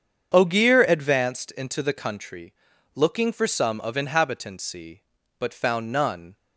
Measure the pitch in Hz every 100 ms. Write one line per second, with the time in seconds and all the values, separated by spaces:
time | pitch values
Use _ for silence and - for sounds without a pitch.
0 | _ _ _ 180 185 196 233 254 220 165
1 | 143 135 127 127 - - 131 - 139 139
2 | 117 104 - 90 85 _ _ _ _ -
3 | 160 226 233 - 220 - 120 110 113 127
4 | 139 160 151 120 107 92 - 87 82 82
5 | _ _ _ _ 120 - 123 117 113 135
6 | 139 90 85 98 _